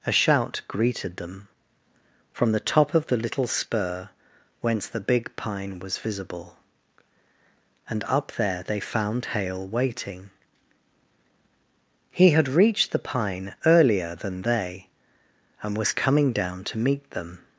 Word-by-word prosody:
A - - 0
shout - - +3
greeted 110 -5 -2
them 95 +3 -10 0.8
from 120 -2 +1
the 110 - +2
top 150 +6 +3
of 160 -1 +3
the 125 - +2
little 115 +3 -2
spur 95 -6 -2 0.5
whence 115 -3 -1
the 115 - -5
big 120 +3 0
Pine 100 -3 -6
was 95 0 -4
visible, 90 -5 -7 1.3
and 110 -1 -3
up 140 +2 0
there 95 -5 -2
they 105 +3 -3
found 110 +4 -2
Hale 95 -3 -3
waiting. 105 -4 -4 1.8
He 180 0 +7
had 155 -1 +4
reached 195 +9 +4
the - - +1
Pine 100 -6 -4
earlier 115 - +5
than 95 +1 -6
they 95 -5 -2 0.7
and 105 0 -4
was 110 -2 +2
coming 140 0 +3
down 90 -3 -3
to - - -4
meet 140 +4 0
them. 85 +1 -8
105 Hz, 135 wpm, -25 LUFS, 95-125 Hz, 1.8 s, He